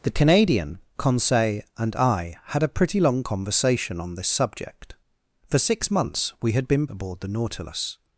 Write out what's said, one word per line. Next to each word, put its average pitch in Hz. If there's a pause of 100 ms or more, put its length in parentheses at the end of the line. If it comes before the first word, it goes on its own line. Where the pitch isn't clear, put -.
The 131
Canadian, 151 (180)
Conseil, 113 (140)
and 113
I 95 (120)
had 147
a 156
pretty 190
long 131
conversation 101
on 87
this 92
subject. - (540)
For 143
six -
months - (100)
we 113
had 127
been 147
aboard 95
the 95
Nautilus. 101 (200)